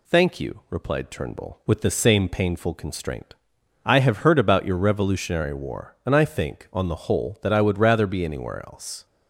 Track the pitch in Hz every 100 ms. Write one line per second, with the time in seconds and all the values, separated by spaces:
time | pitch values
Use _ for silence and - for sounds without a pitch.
0 | _ 175 180 - - - _ - - 67
1 | 67 - 64 55 - - - 110 - -
2 | 123 104 92 - 90 87 90 82 76 -
3 | - 60 - - _ _ _ _ - 135
4 | 131 104 156 160 104 95 - 90 101 104
5 | 98 92 - 85 73 71 67 52 - _
6 | - 143 151 - 73 - - 92 90 76
7 | - 92 58 107 101 107 104 98 110 113
8 | 101 95 82 71 58 50 - - - -
9 | _ _